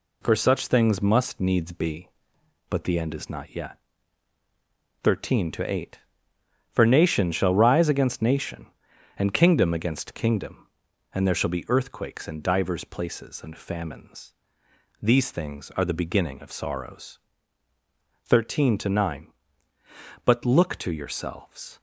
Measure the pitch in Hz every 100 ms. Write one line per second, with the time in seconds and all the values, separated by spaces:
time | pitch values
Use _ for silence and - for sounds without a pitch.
0 | _ _ - 110 - 135 - 123 113 98
1 | 104 113 - - 92 92 85 87 82 78
2 | - _ _ _ _ _ _ 85 - 85
3 | 82 78 - 73 - 85 76 - _ _
4 | _ _ _ _ _ _ _ _ _ _
5 | - 95 - 123 82 - - 95 - -
6 | _ _ _ _ _ _ _ - 113 131
7 | 175 - 90 - 92 92 113 147 156 139
8 | 131 - 113 139 - - - _ _ _
9 | _ - 101 - 180 156 87 85 85 78
10 | - - 113 110 - - _ _ _ _
11 | _ 98 95 90 90 87 - 127 127 -
12 | - - - 80 82 92 87 85 - -
13 | 87 - 60 - 80 78 - 85 82 73
14 | 73 - - _ _ _ _ _ _ _
15 | 104 131 123 - 73 71 - - 87 85
16 | 87 101 80 67 71 - 76 67 62 -
17 | - - _ _ _ _ _ _ _ _
18 | _ _ - 120 117 - 139 104 101 101
19 | 95 73 80 _ _ _ _ _ _ -
20 | - - - 120 123 139 180 - - 78
21 | 71 - 69 - - - - -